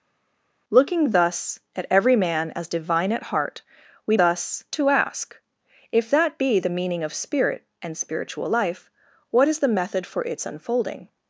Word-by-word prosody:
Looking 290 +2 +4
thus 175 -2 +1 0.2
at 180 - -4
every 245 +7 +5
man 165 -5 0
as 170 - -5
Divine 170 +4 0
at 235 - -3
heart, - - -3 0.4
we 220 +1 +3
thus 175 -3 +1
to 285 -3 +1
ask: 280 - +1 0.5
If 230 0 +2
that 310 +3 +3
be 260 -7 +3
the 180 -1 -2
meaning 175 -1 -3
of 155 - -4
spirit 290 -4 -1 0.2
and 165 -2 -7
spiritual 160 0 -5
life, 190 -6 -1 0.4
what 260 +4 +5
is 310 0 +1
the 280 - +3
method 185 -4 -1
for - - -4
its 480 0 -5
unfolding 240 0 -4
195 Hz, 160 wpm, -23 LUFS, 175-265 Hz, 0.5 s, every